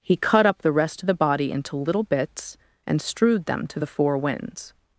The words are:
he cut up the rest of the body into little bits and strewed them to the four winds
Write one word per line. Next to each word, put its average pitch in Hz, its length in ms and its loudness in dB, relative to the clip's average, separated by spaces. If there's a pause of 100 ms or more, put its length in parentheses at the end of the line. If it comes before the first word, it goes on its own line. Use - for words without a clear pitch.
he 175 160 2
cut 214 300 4
up 196 140 2
the 156 120 2
rest 151 320 0
of 180 40 -2
the 185 80 2
body 143 360 0
into 139 260 -6
little 170 280 -2
bits - 520 -4 (280)
and 156 160 0
strewed 226 460 0
them 143 220 -4
to - 120 -8
the 151 80 -2
four 143 300 0
winds - 560 -6 (260)